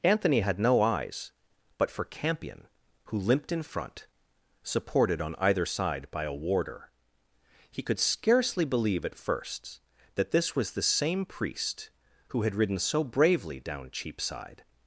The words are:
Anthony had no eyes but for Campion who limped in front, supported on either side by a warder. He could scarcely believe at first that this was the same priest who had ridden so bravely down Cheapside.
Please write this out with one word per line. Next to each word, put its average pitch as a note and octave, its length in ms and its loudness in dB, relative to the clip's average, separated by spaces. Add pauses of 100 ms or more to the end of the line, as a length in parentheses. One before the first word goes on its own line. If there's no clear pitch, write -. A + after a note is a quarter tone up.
Anthony E3+ 380 4
had G2 200 2
no A#2 220 4
eyes F#2 520 0 (460)
but - 120 2
for - 140 -6
Campion D2+ 640 -6 (380)
who A2 140 -4
limped A#2 340 2
in E3 100 -2
front, - 440 -8 (560)
supported A2 580 2
on D#2+ 180 -2
either F#2+ 260 4
side D#2 460 -4
by D#2 140 -4
a D2 80 -2
warder. D2+ 580 -2 (800)
He - 120 -6
could G#2+ 160 0
scarcely - 680 2
believe A2 400 2
at - 100 -4
first - 680 -6 (340)
that - 160 0
this - 240 0
was A#2 180 0
the G2+ 100 -4
same F3+ 420 0
priest - 680 -6 (380)
who A#2+ 140 0
had G#2 120 0
ridden G2+ 240 2
so D3+ 240 0
bravely B2+ 580 2
down C2+ 300 -10
Cheapside. - 760 -10 (220)